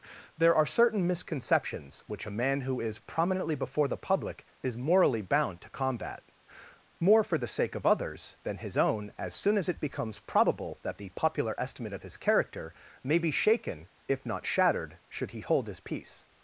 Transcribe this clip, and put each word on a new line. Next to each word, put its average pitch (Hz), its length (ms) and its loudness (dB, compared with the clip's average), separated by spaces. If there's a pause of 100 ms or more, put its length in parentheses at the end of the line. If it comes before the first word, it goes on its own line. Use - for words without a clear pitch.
(340)
There 165 200 4
are 151 100 6
certain 214 400 2
misconceptions 143 1000 -2
which 104 180 -6
a 104 80 -6
man 135 280 0
who 127 180 -2
is 110 180 -2
prominently 175 560 0
before 139 340 0
the 123 140 -2
public 110 460 -2 (160)
is 123 120 -2
morally 139 460 4
bound 117 400 0
to - 80 -18
combat 113 540 -4 (760)
more 208 240 6
for - 140 0
the 123 100 -2
sake - 280 0
of 101 100 -4
others 135 560 0
than 101 160 -4
his 104 200 -4
own 117 420 0
as 92 160 -4
soon 208 240 2
as 185 100 0
it 170 100 -4
becomes 123 400 -4
probable 113 640 0
that - 200 -4
the 101 100 -8
popular 123 500 0
estimate 117 320 -4
of 98 120 -8
his 95 120 -8
character 131 580 0 (300)
may 147 140 2
be 160 140 0
shaken, 107 580 0 (180)
if 135 180 -2
not 98 200 -4
shattered, 92 640 0
should 110 220 -6
he 113 100 -8
hold 131 260 0
his 95 140 -10
peace. - 460 -10 (160)